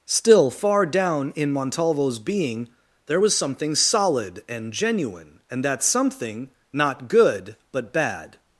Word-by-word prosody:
Still, 220 - +6
far 205 - +1
down 160 -5 -1
in 145 -2 -2
Montalvo's 140 -2 -2
being 120 - -4 0.4
there 165 +5 0
was 210 0 +4
something 150 +1 -2
solid 110 - +2
and 115 -1 -9
genuine, 105 - -4
and 130 +2 -6
that 135 -2 -2
something 190 - 0 0.2
not 145 -2 -2
good 470 +2 +2 0.2
but - - -7
bad. - - -3
145 Hz, 135 wpm, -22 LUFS, 120-200 Hz, 0.4 s, Still